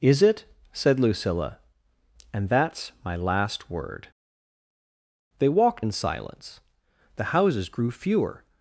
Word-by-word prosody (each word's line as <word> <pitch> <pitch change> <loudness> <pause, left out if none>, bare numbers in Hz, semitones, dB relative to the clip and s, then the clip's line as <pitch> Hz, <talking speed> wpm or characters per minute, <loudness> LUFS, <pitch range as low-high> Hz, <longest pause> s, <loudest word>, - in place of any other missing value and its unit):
Is 135 +5 +6
it?" 215 +1 +5 0.3
said 135 -3 +3
Lucilla." 100 -7 0 0.7
And 100 -2 -3
that's 155 +6 +1
my 90 -1 -4
last 90 +4 -2
word." - - -9 1.3
They 135 - +4
walked 230 - +3
in 110 - -2
silence. - - -6 0.6
The - - -4
houses 170 - +3
grew 120 0 -2
fewer. 200 - -1
130 Hz, 120 wpm, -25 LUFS, 100-165 Hz, 1.3 s, Is